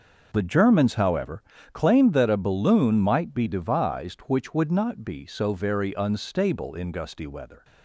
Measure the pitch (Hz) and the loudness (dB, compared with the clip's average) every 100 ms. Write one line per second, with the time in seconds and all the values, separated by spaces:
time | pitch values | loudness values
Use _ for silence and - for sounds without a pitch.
0 | _ _ _ 107 90 156 233 196 127 - | _ _ _ -4 0 4 6 6 4 2
1 | 95 80 64 80 _ - - - 160 254 | 0 0 -4 -12 _ -20 -20 0 4 6
2 | 254 143 113 104 95 95 135 220 123 110 | 4 4 2 2 0 0 2 4 4 2
3 | 98 131 175 123 113 95 87 147 110 65 | 2 0 -2 -4 -2 -4 -2 -2 -2 -4
4 | 87 - - 131 - 156 156 180 226 - | -10 -14 -4 -4 -2 -4 0 0 -2 -6
5 | 117 69 139 - 104 95 101 101 98 98 | -10 -12 -14 -4 -4 -2 -2 -2 -4 -4
6 | 101 104 - - 202 139 69 82 90 85 | -4 -4 -4 -4 -2 -2 -8 -8 -8 -8
7 | 78 - 76 69 65 - _ _ | -10 -10 -12 -12 -16 -20 _ _